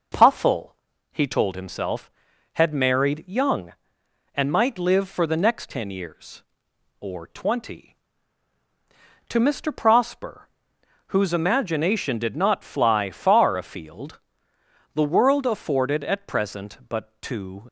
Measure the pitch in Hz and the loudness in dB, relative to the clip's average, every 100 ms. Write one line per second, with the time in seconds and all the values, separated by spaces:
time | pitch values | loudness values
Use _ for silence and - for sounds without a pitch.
0 | _ - 247 - 143 87 - _ _ _ | _ 6 6 6 0 0 -4 _ _ _
1 | _ - 139 - 101 90 92 - 92 113 | _ -4 -2 2 0 -2 -10 -6 -4 -4
2 | - _ _ _ _ - 160 147 131 127 | -8 _ _ _ _ -2 0 2 0 2
3 | 143 151 180 202 285 127 87 - _ _ | 0 -2 -6 -4 -2 -2 -6 -18 _ _
4 | _ _ _ - 139 170 254 180 180 190 | _ _ _ -4 0 0 0 -2 0 0
5 | 190 - 160 160 202 233 - 135 104 95 | 0 -4 -2 2 0 -2 -10 -8 -6 -6
6 | 85 - - - _ _ _ _ _ _ | -8 -12 -20 -20 _ _ _ _ _ _
7 | 104 90 82 - - 165 - 85 _ _ | -8 -8 -10 -6 -4 -4 -6 -16 _ _
8 | _ _ _ _ _ _ _ _ _ _ | _ _ _ _ _ _ _ _ _ _
9 | - _ _ 233 254 294 - - 220 233 | -20 _ _ 0 0 0 -8 0 4 4
10 | 233 - - - - _ _ _ _ _ | 2 -10 -14 -14 -20 _ _ _ _ _
11 | _ 190 190 165 170 247 190 156 165 220 | _ 0 2 0 0 0 -2 -2 0 -2
12 | - 117 113 127 196 196 - 147 117 110 | -2 -2 -4 -2 0 -2 -4 0 2 2
13 | 101 - 190 220 160 92 - 92 78 82 | 0 -2 4 4 4 0 -6 -12 -14 -12
14 | 143 - _ _ _ _ _ _ _ 156 | -14 -14 _ _ _ _ _ _ _ -2
15 | 147 180 254 285 254 214 - 135 127 151 | 2 4 4 2 0 -4 -2 0 0 -2
16 | 151 196 - 120 107 101 101 - - 110 | -2 -6 -2 -2 -2 -6 -12 -14 -6 -6
17 | - _ - 113 95 95 113 | -6 _ -8 -8 -8 -12 -14